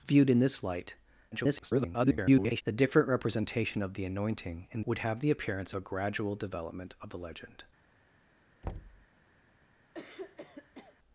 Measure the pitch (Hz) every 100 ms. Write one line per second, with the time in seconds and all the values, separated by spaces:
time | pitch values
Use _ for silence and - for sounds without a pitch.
0 | - 143 135 120 131 - 95 90 - -
1 | _ _ _ 110 127 139 - 151 113 87
2 | 131 - 101 135 113 117 - 110 135 160
3 | 135 127 117 110 107 120 107 107 95 95
4 | 92 95 104 107 92 82 90 113 107 117
5 | 113 113 147 147 - 95 92 98 95 95
6 | 101 104 104 101 101 92 82 85 90 -
7 | 107 87 87 80 - - - _ _ _
8 | _ _ _ _ _ _ - - - _
9 | _ _ _ _ _ _ _ _ _ 339
10 | - - 370 - - - _ - - _
11 | _